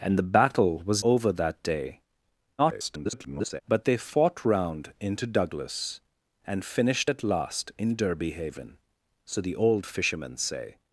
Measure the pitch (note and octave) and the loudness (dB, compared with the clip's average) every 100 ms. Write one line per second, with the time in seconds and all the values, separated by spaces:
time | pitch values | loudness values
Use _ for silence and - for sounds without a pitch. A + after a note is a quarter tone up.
0 | F#2+ F#2+ F#2 G#2+ A#2+ - F#2+ D#2+ F2+ G#2 | 2 2 4 4 6 4 2 2 0 2
1 | A#2 B2 A2+ F2 D#2+ - - D#2 C2 - | 4 4 2 2 -2 -2 -2 -2 -4 -10
2 | _ _ _ _ _ - D3+ - - D2+ | _ _ _ _ _ 0 0 0 -8 -6
3 | D2 - C2+ C#2+ C#2 D2 - A2 - A#2+ | -6 -6 -8 -6 -4 -6 0 0 2 0
4 | - D3+ E3 - A#2 G2+ F2 D#2 C#2 - | 0 2 2 2 2 2 0 -4 -10 -8
5 | G2+ G2 A#2+ G#2+ F2 D2+ B1+ - - - | -4 -4 0 0 0 -4 -8 -8 -8 -10
6 | _ _ _ _ - G2 - - B2 C3 | _ _ _ _ -6 -4 -2 2 2 2
7 | - C3 G#2+ F2+ C#2 - - - A2 A2+ | 0 0 0 0 -2 -6 -10 -4 -2 0
8 | G2+ E2 E2 D2+ D#2+ C2+ A#1 - _ _ | 0 0 -4 -4 -8 -8 -14 -18 _ _
9 | _ _ - - F#2+ - A2+ G#2+ F#2 - | _ _ -6 -4 -4 2 4 4 0 -2
10 | - E2 C2+ B1 - C2+ A1 - _ | -2 -4 -8 -6 -6 -6 -8 -14 _